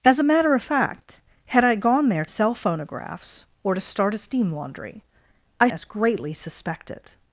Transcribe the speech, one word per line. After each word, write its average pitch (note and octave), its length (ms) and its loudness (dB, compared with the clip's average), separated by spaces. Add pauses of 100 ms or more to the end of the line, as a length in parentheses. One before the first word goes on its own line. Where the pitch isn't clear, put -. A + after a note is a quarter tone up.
As C4 140 6
a D4+ 60 2
matter D4+ 320 4
of B3 80 -2
fact, - 580 -4 (260)
had B3 160 4
I A#3+ 120 4
gone B3 340 2
there D#3+ 180 0
sell A3 260 0
phonographs - 920 -6 (180)
or F#3+ 100 0
to F#3 80 -2
start G#3 320 0
a G#3+ 60 -6
steam G#3+ 340 -2
laundry, D3 480 -12 (580)
I B3 80 6
as F3+ 180 -4
greatly G#3 480 -2
suspected. - 760 -10 (220)